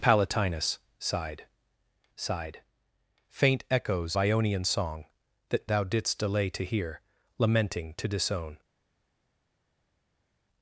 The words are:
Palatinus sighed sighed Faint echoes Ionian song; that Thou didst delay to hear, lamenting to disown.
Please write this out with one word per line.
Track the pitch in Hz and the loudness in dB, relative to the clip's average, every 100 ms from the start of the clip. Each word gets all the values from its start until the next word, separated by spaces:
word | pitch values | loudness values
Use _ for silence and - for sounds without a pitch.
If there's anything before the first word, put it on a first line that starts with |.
Palatinus | 127 110 98 113 98 82 - - _ _ | 6 4 4 2 0 0 -4 -6 _ _
sighed | - 90 80 78 - _ _ _ _ _ _ | -6 -4 -4 -10 -16 _ _ _ _ _ _
sighed | - - 90 80 - _ _ _ _ _ _ _ | -12 -6 -4 -6 -12 _ _ _ _ _ _ _
Faint | - 139 131 - | 2 2 2 0
echoes | 127 - 92 85 98 | -2 2 -2 0 2
Ionian | 101 110 107 98 | 2 4 2 0
song; | 90 - 85 78 - _ _ _ _ | 0 -2 -2 -6 -14 _ _ _ _
that | 123 - | -4 0
Thou | 107 | 0
didst | 95 113 - - | 2 0 -2 -2
delay | 104 104 98 | 0 0 -2
to | - | -4
hear, | 92 110 82 82 _ _ _ - | -2 -2 -4 -8 _ _ _ 0
lamenting | 113 113 104 90 82 - | 2 4 2 -4 -8 -6
to | 107 | -4
disown. | 98 - 95 80 73 _ _ _ _ _ _ _ _ _ _ _ _ _ _ _ _ _ _ _ _ | -2 -2 -4 -6 -12 _ _ _ _ _ _ _ _ _ _ _ _ _ _ _ _ _ _ _ _